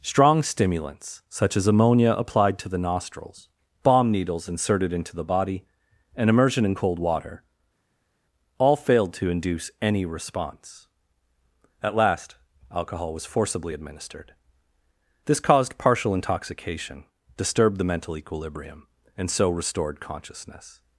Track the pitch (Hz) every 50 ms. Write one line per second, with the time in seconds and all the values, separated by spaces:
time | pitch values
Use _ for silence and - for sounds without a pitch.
0 | - - - - 139 147 156 160 147 - - - 107 92 87 82 76 71 69 _
1 | - - - - _ _ - - 101 98 - 104 95 107 107 107 113 117 120 120
2 | 117 117 110 - 120 - - 110 101 101 98 - - 95 92 90 90 87 90 90
3 | - - - - - - - - - _ _ _ _ _ _ _ _ 135 127 127
4 | 123 117 107 98 90 87 85 85 - - 87 82 - - 107 95 95 87 87 87
5 | 82 - - 85 78 80 92 92 95 98 95 92 _ _ _ _ _ _ _ _
6 | _ _ - - 117 110 110 120 131 131 - 131 110 95 98 - - 95 87 85
7 | 85 85 80 78 73 80 82 - _ _ _ _ _ _ _ _ _ _ _ _
8 | _ _ _ _ _ _ _ _ _ _ _ _ 131 139 147 143 - - 123 117
9 | 101 90 - - 98 90 87 87 82 90 87 82 - - _ _ 107 107 104 98
10 | 92 85 82 80 - - - 95 82 69 - _ _ - - - _ _ _ _
11 | _ _ _ _ _ _ _ _ _ _ _ _ _ _ _ _ - 107 104 110
12 | 110 101 85 - - - - _ _ _ _ _ - - - 87 87 - - 82
13 | 85 80 80 80 - - - 117 107 - - 90 82 85 78 73 78 73 76 76
14 | - - - 76 76 - _ _ _ _ _ _ _ _ _ _ _ _ _ _
15 | _ _ _ _ _ - 151 - - - 151 135 127 - - - - 127 123 -
16 | - 110 95 92 - - 92 85 - - 87 - - 87 85 78 - - 67 67
17 | - _ _ _ _ _ - - 98 - - - 113 107 98 95 95 90 87 82
18 | - - 80 78 - - - 78 80 78 76 78 73 78 73 76 _ _ _ _
19 | _ _ _ - 92 90 - - 104 90 87 85 82 - - 95 80 76 73 -
20 | - - 80 73 - - - - - - 73 - - - - _ _ _ _